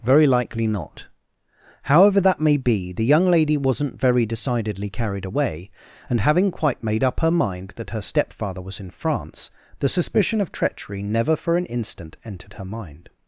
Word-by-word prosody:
Very 140 Hz, +6 st, +6 dB
likely 125 Hz, -4 st, +1 dB
not. 105 Hz, -7 st, -6 dB, 0.8 s
However 195 Hz, +7 st, +6 dB
that 190 Hz, 0 st, +3 dB
may 155 Hz, -1 st, +3 dB
be, 105 Hz, -9 st, -1 dB
the 110 Hz, +5 st, -2 dB
young 150 Hz, +8 st, +5 dB
lady 160 Hz, -4 st, +3 dB
wasn't 140 Hz, 0 st, -1 dB
very 125 Hz, -2 st, +3 dB
decidedly 110 Hz, -3 st, -2 dB
carried 100 Hz, -3 st, -4 dB
away, 95 Hz, -, -3 dB, 0.4 s
and 120 Hz, -3 st, +1 dB
having 180 Hz, -, +3 dB
quite 150 Hz, -8 st, -2 dB
made 110 Hz, +2 st, -1 dB
up 130 Hz, -1 st, 0 dB
her 165 Hz, 0 st, +3 dB
mind 95 Hz, -, -2 dB
that 115 Hz, -, -8 dB
her 110 Hz, -1 st, -4 dB
stepfather 95 Hz, -1 st, -2 dB
was 95 Hz, 0 st, -5 dB
in 95 Hz, -3 st, -10 dB
France, -, -, -4 dB, 0.3 s
the 140 Hz, -, +1 dB
suspicion 205 Hz, -, +2 dB
of 190 Hz, -, -3 dB
treachery 100 Hz, 0 st, -3 dB
never 115 Hz, +9 st, +1 dB
for 170 Hz, +2 st, -1 dB
an 180 Hz, +1 st, 0 dB
instant 110 Hz, -, -5 dB
entered 100 Hz, -1 st, -11 dB
her 95 Hz, -, -10 dB
mind. 95 Hz, -6 st, -10 dB
120 Hz, 175 wpm, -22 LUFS, 100-150 Hz, 0.8 s, Very